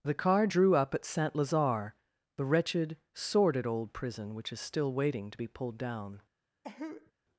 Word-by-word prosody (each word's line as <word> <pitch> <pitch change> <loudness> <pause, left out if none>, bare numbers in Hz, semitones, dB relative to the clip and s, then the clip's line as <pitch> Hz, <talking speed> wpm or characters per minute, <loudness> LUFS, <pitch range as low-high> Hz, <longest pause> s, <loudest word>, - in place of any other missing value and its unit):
The 150 0 -1
car 195 +4 +4
drew 185 -1 +6
up 135 -1 +2
at - - -2
Saint 155 -3 -2
Lazare, 140 -8 +1 0.4
the 140 - -3
wretched, 160 +1 +1 0.2
sordid 165 - +2
old 115 -2 -3
prison 110 -4 -8
which 110 +2 -7
is 115 - -8
still 145 -4 -2
waiting 130 -6 -2
to - - -16
be 120 -1 -7
pulled 120 0 -8
down. 110 -5 -7
135 Hz, 165 wpm, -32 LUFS, 115-160 Hz, 0.4 s, drew